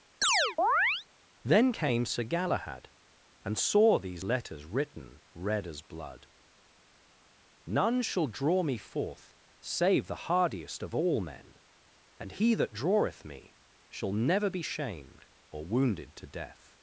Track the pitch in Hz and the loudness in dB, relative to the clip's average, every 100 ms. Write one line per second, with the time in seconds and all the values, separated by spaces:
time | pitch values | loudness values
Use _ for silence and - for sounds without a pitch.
0 | _ _ - 807 523 349 392 679 906 1077 | _ _ 2 4 2 4 4 6 4 0
1 | - _ _ _ 117 180 254 - 147 120 | -8 _ _ _ 4 4 4 2 0 0
2 | 120 - 117 165 185 113 - 65 - _ | 0 -4 -2 -2 -2 -2 -4 -12 -14 _
3 | _ _ _ _ 107 107 - 208 220 151 | _ _ _ _ -4 -2 2 4 6 4
4 | 92 87 95 120 - 76 78 110 147 - | 0 -6 -2 -2 -4 -12 -4 -4 -4 -8
5 | 64 69 _ 85 95 107 85 76 - 80 | -14 -18 _ -6 -2 -2 -2 -10 -12 -10
6 | 76 64 - _ _ _ _ _ _ _ | -10 -12 -20 _ _ _ _ _ _ _
7 | _ _ _ _ _ _ - 113 196 247 | _ _ _ _ _ _ -2 0 2 0
8 | 233 - 143 - 139 185 160 120 - 151 | 0 0 -2 0 2 2 0 -4 -4 -4
9 | 92 71 - - _ _ - - 226 175 | -4 -8 -18 -20 _ _ -10 0 4 4
10 | 95 87 - 180 175 101 73 - 90 117 | 2 -8 0 2 2 -2 -8 -8 -4 0
11 | 175 135 82 65 - - _ _ _ _ | 2 2 -2 -8 -18 -20 _ _ _ _
12 | _ _ 98 - 233 196 123 104 147 208 | _ _ -12 0 2 2 0 0 0 2
13 | 110 - - 69 - - _ _ _ - | 2 -2 -14 -14 -16 -20 _ _ _ -6
14 | 101 104 123 196 202 180 - - 135 82 | -2 2 2 2 0 -2 -6 -4 -4 -6
15 | 67 - - _ _ 76 80 117 135 87 | -12 -20 -20 _ _ -10 -2 2 2 0
16 | 69 - 73 85 76 - - - | -6 -14 -10 -8 -10 -12 -20 -20